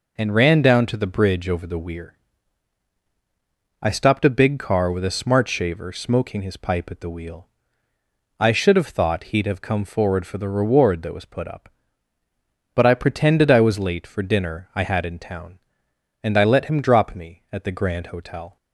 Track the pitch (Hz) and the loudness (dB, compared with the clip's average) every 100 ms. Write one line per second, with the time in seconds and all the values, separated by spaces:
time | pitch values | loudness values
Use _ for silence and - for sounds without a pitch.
0 | _ - 107 107 135 160 135 120 117 107 | _ -6 0 4 4 6 6 4 2 -4
1 | 98 101 104 92 90 87 85 85 87 85 | -4 2 2 2 -2 -6 -4 -8 -8 -12
2 | 85 _ _ _ _ _ _ _ _ _ | -14 _ _ _ _ _ _ _ _ _
3 | _ _ _ _ _ _ _ _ 107 - | _ _ _ _ _ _ _ _ -4 0
4 | 135 135 147 120 135 143 - 92 90 90 | 0 2 0 2 0 0 -2 0 0 -2
5 | 95 - 123 127 123 - 87 90 90 - | -6 -6 0 0 0 -4 -6 -6 -12 -12
6 | - 120 127 104 95 - - 90 - 87 | -2 -2 -2 -8 -8 -10 -4 -4 -4 -12
7 | 85 85 82 82 _ _ _ _ _ _ | -10 -10 -12 -16 _ _ _ _ _ _
8 | _ _ _ _ 113 110 - 190 156 - | _ _ _ _ 0 4 4 2 0 -2
9 | 82 82 - 107 104 95 - 107 101 - | -2 -2 -2 -2 -2 -6 -4 -4 -4 -2
10 | 104 95 90 95 101 101 107 139 120 85 | 0 0 -4 -8 -6 -4 2 4 4 0
11 | 80 82 - - 85 - _ _ _ _ | -8 -12 -12 -12 -12 -14 _ _ _ _
12 | _ _ _ _ _ _ _ - 120 123 | _ _ _ _ _ _ _ 2 2 4
13 | 143 - 151 160 147 123 113 101 95 87 | 0 2 2 4 6 6 4 2 -4 -6
14 | - - 95 107 87 82 - - 127 - | -8 -8 -2 -2 -2 -8 -10 -6 -2 -2
15 | 87 85 - 85 85 90 _ _ _ _ | -4 -10 -12 -14 -14 -20 _ _ _ _
16 | _ _ 110 104 104 131 - 151 127 117 | _ _ 0 2 4 4 2 -2 4 4
17 | - 92 82 87 _ 98 101 92 95 87 | 4 -8 -16 -20 _ -8 -8 -4 -4 -4
18 | 85 87 - 87 85 _ _ | -8 -14 -12 -14 -14 _ _